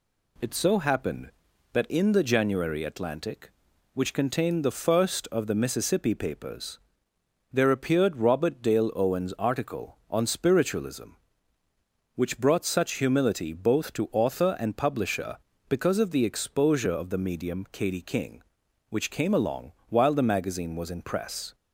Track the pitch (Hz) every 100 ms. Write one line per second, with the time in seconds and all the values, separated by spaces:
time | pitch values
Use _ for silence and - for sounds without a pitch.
0 | _ _ _ - 120 - 170 208 147 131
1 | 92 65 65 _ _ _ _ 123 117 156
2 | 202 202 135 117 107 95 82 78 76 -
3 | 87 78 107 - - _ _ _ _ 131
4 | 131 - 139 165 170 170 135 - - 165
5 | 185 - - 113 110 104 123 117 107 185
6 | 117 101 90 71 67 57 - - _ _
7 | _ _ _ _ _ 127 135 131 - 170
8 | 190 139 113 135 170 - 117 110 110 -
9 | 95 92 92 - 110 127 110 65 60 -
10 | _ 107 117 - 170 185 139 85 67 65
11 | 57 - _ _ _ _ _ _ _ _
12 | _ - 123 - 127 170 - - 170 -
13 | 131 135 127 95 80 82 104 139 156 -
14 | 107 110 117 - 180 - 113 - 143 131
15 | 92 - 55 - _ _ _ 127 175 190
16 | 208 147 110 - - - 147 147 117 82
17 | 90 95 92 87 87 90 98 - 101 92
18 | - 127 67 - _ _ _ _ _ 107
19 | - - 170 202 95 65 62 _ _ 113
20 | 139 147 120 98 92 90 85 82 85 87
21 | - 95 - - - _ _